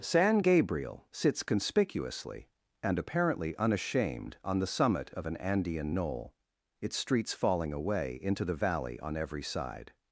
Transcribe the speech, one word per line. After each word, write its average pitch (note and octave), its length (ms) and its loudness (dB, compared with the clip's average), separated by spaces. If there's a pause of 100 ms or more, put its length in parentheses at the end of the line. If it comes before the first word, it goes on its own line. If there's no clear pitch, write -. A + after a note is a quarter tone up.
San G3+ 380 4
Gabriel G#2 720 2
sits - 320 0
conspicuously, B1 1040 -2 (320)
and F#2 160 2
apparently E2+ 600 0
unashamed, F#2+ 880 0
on F#2+ 140 2
the F#2 80 2
summit G2+ 460 2
of E2 140 -6
an E2 100 -4
Andean F2 580 -2
knoll, C#2 400 -4 (460)
its - 160 -6
streets - 380 0
falling E2+ 400 2
away D2+ 480 -2
into G2 240 0
the E2+ 80 0
valley D2 460 -2
on D#2 180 -6
every D2 240 -4
side. A#1 520 -8 (180)